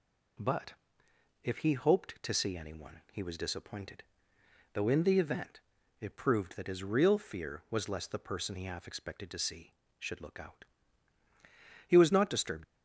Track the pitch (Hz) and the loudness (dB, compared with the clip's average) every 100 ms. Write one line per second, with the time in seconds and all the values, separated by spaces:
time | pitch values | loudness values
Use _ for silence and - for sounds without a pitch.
0 | _ _ _ - 101 82 - - _ _ | _ _ _ -4 -2 -2 -4 -20 _ _
1 | _ _ _ _ - - 156 131 147 180 | _ _ _ _ -6 0 2 2 4 4
2 | - - - 113 104 87 78 78 73 - | 2 -12 -4 -2 -2 -4 -10 -12 -16 -18
3 | _ - 87 82 82 - - 104 95 - | _ -8 -6 -6 -6 -6 -8 -10 -10 -16
4 | - _ _ _ _ _ _ 104 107 143 | -20 _ _ _ _ _ _ -2 2 2
5 | 175 190 151 - - - _ _ _ _ | 4 2 0 -4 -6 -16 _ _ _ _
6 | 104 - - 110 90 - 98 95 98 117 | -12 -2 2 2 0 -8 -8 -6 -2 4
7 | 180 208 - 95 76 76 _ 110 101 95 | 4 4 -2 -8 -8 -10 _ -4 -2 -6
8 | - 104 - 92 - 95 92 87 - - | -4 -8 -6 -6 -6 -6 -8 -8 -10 -12
9 | - - 87 90 - 82 - _ _ _ | -12 -12 -12 -6 -6 -8 -18 _ _ _
10 | - - 78 - 82 - - _ _ _ | -10 -10 -10 -12 -14 -16 -20 _ _ _
11 | _ _ _ _ - - - - - 175 | _ _ _ _ -20 -20 -20 -20 6 8
12 | 165 190 202 120 - 80 - _ | 10 6 4 0 -2 -6 -8 _